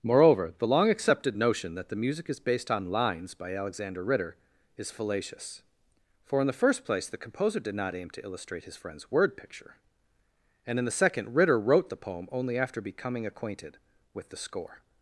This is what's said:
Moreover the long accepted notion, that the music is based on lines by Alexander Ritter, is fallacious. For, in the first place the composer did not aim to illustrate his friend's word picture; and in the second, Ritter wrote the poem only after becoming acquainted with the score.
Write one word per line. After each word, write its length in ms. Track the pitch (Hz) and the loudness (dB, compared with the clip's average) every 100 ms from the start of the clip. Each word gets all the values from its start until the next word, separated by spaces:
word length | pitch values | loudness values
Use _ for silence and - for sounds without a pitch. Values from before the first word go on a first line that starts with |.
Moreover 500 | 117 127 160 107 82 - | 6 10 10 8 2 -2
the 100 | 117 | 2
long 220 | 143 214 | 6 4
accepted 480 | - - 143 135 101 | 4 2 2 0 2
notion, 380 | 117 107 90 | 2 2 -4
that 160 | 85 - | -8 -6
the 60 | 107 | -2
music 340 | 120 156 165 | -2 -2 -6
is 100 | 139 | -4
based 300 | - 123 - | 0 -2 0
on 200 | 107 92 | -2 0
lines 440 | 104 117 82 92 | 0 0 -2 -10
by 200 | - 90 | -12 -8
Alexander 480 | 95 98 - 101 90 | -4 -6 -6 -8 -6
Ritter, 360 | 95 135 82 - _ _ _ - | -2 0 -2 -10 _ _ _ -12
is 120 | 127 | -12
fallacious. 720 | - 107 101 - - - - _ _ _ _ _ _ | -6 -2 -2 -4 -12 -16 -16 _ _ _ _ _ _
For, 160 | _ 139 | _ 0
in 60 | 139 | 0
the 80 | |
first 320 | - 254 - - | 2 2 2 -2
place 220 | 98 - | -4 -4
the 100 | - | -12
composer 420 | 117 - 208 214 | -12 -2 -2 -2
did 140 | 110 | -6
not 200 | 101 95 | -4 -4
aim 160 | 90 87 | -6 -10
to 120 | - | -12
illustrate 400 | 101 90 - 87 | -12 -12 -10 -10
his 140 | 90 - | -10 -14
friend's 340 | 90 76 - | -14 -14 -4
word 260 | 135 190 - | 0 0 -2
picture; 420 | - - - - _ _ _ _ _ _ _ _ - | -18 -18 -20 -20 _ _ _ _ _ _ _ _ -4
and 100 | 120 | -2
in 80 | 123 | -2
the 60 | |
second, 420 | - 190 - 107 | 2 2 2 -2
Ritter 260 | 127 180 120 | 2 4 4
wrote 300 | 104 160 180 | 4 4 2
the 60 | - | -10
poem 340 | - 87 92 | -8 -8 -6
only 280 | 127 127 120 | -4 -2 -2
after 200 | 131 117 | -2 -4
becoming 460 | 98 - 127 123 107 | -8 -8 -8 -6 -8
acquainted 540 | - 110 98 78 _ _ _ _ | -8 -8 -8 -14 _ _ _ _
with 160 | 98 - | -14 -12
the 60 | - | -14
score. 460 | - 98 82 - _ _ | -10 -10 -10 -16 _ _